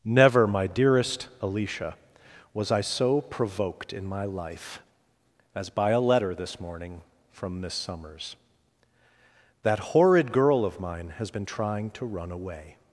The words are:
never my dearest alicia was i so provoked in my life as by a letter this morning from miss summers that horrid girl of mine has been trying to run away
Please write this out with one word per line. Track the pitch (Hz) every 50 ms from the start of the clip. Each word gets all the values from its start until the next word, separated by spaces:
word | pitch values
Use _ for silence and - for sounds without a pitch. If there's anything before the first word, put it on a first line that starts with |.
| _
never | 110 117 131 131 135 120 123 113
my | 104 101 98 95
dearest | 92 90 123 131 139 131 127 120 - - - - - - _
alicia | - 98 95 107 107 95 - - 90 82 - _ _ _ _ _ _ - - - _ _ _
was | 104 107 -
i | 117 104
so | 101 - - - 131 127 139 147
provoked | 143 - - - 123 104 98 104 101 90 - - - - -
in | 101 95
my | 95 95 98 101
life | 101 95 92 85 80 85 - - - - - _ _ _ _ _ _ _ _ _ _ _ _ _ _ _
as | 101 95 -
by | _ 107 104 104
a | 113 123
letter | 127 120 123 123 104 92 87
this | 85 90 - - -
morning | 90 85 85 82 85 87 90 87 - _ _ _ _ _
from | _ - - 95 90 92
miss | 92 85 -
summers | - - - 90 82 80 78 78 82 - - - _ _ _ _ _ _ _ _ _ _ _ _ _ _ _ _ _ _ _ _ _ _ _ _ _ -
that | 110 107 101
horrid | - - - 156 175 185 185 175 151 120
girl | 110 131 135 147 143 123 107
of | 95 - -
mine | 95 87 85 85 85 85 -
has | - 113
been | 101 - 107 101
trying | - - - 110 104 104 104 107 110
to | - - 127
run | 117 104 87 85 87
away | 87 90 92 92 85 78 76 80 - _ _ _